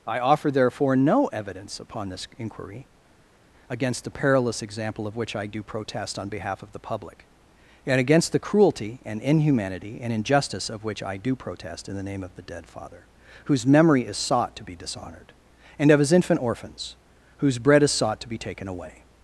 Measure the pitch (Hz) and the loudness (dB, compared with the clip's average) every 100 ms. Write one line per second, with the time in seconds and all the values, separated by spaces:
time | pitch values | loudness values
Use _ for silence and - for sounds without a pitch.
0 | - 117 123 147 151 135 127 - 139 131 | -4 -2 2 2 2 2 2 2 2 4
1 | 139 247 285 110 101 92 98 - 117 117 | 4 4 2 -2 -8 -12 -14 -16 -12 -10
2 | 98 90 - - 110 - 87 110 - _ | -8 -10 -14 -10 -10 -10 -14 -16 -18 _
3 | _ _ _ _ _ _ _ 120 127 120 | _ _ _ _ _ _ _ -4 -2 -4
4 | 120 - 143 135 120 - 107 101 110 107 | -8 -2 4 4 2 -4 -8 -6 -6 -6
5 | 104 113 110 110 104 107 101 113 104 117 | -8 -6 -6 -6 -6 -8 -8 -10 -8 -8
6 | 98 - 98 104 101 95 104 - - 110 | -8 -8 -8 -8 -8 -8 -12 -16 -10 -10
7 | 82 - _ _ _ _ _ _ - 131 | -10 -20 _ _ _ _ _ _ 0 0
8 | 127 160 - 147 - 208 190 - 107 127 | 6 4 4 -2 0 6 6 4 -10 -10
9 | - 107 131 160 151 127 95 92 101 120 | -10 -6 2 4 4 2 0 -6 -10 -10
10 | 117 113 104 139 - 101 - 110 110 101 | -4 -4 2 2 2 -8 -8 -8 -8 -6
11 | 101 95 117 127 - 90 80 85 - 98 | -8 -6 -4 -4 -6 -12 -12 -12 -10 -8
12 | 98 98 90 90 90 87 82 - - 87 | -8 -8 -10 -14 -14 -16 -14 -16 -16 -20
13 | _ _ - - - 139 123 147 165 135 | _ _ -20 -16 -2 0 6 6 8 4
14 | 110 101 - 127 107 - 101 87 - - | 0 -8 -2 0 -2 -6 -16 -14 -14 -12
15 | - - - _ _ _ - - 147 147 | -14 -18 -20 _ _ _ -20 2 6 6
16 | 139 180 - - 123 104 - - - - | 6 4 4 0 0 -4 -8 -14 -16 -16
17 | _ _ _ _ 143 120 117 147 143 - | _ _ _ _ -2 2 6 6 6 2
18 | 110 107 117 113 107 90 98 90 78 - | -2 -4 -8 -10 -10 -10 -10 -10 -12 -18
19 | _ _ | _ _